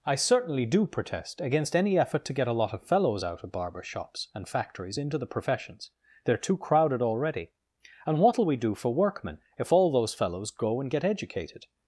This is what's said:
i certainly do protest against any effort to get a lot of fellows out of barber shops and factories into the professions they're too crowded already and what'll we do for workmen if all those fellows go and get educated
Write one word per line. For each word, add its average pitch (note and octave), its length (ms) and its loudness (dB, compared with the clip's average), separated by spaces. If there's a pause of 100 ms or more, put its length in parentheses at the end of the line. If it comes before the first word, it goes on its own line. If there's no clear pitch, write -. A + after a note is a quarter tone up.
i C#3+ 120 0
certainly D3+ 500 2
do E3+ 220 4
protest - 540 -6
against D3 340 0
any F#3 240 4
effort D3 260 0
to - 80 -6
get C3 140 2
a A#2 60 0
lot A2+ 200 0
of G2+ 80 -8
fellows C#3 420 2
out F2 220 -6
of F#2+ 80 -12
barber F2+ 320 -6
shops - 500 -10
and G2+ 140 -10
factories G#2 500 -6
into C#3+ 200 -4
the - 100 -4
professions - 640 -4 (340)
they're A#2 120 4
too F#3+ 200 0
crowded D3+ 440 2
already A#2+ 500 -2 (560)
and D#3 120 2
what'll A#3 260 4
we D3+ 100 4
do A2 200 0
for A#2+ 180 -2
workmen D3 460 -2 (180)
if - 160 0
all F3+ 180 6
those A#2+ 240 0
fellows F#2+ 360 -4
go A2+ 280 -2
and C3+ 100 -6
get C#3+ 140 -2
educated - 640 -6 (240)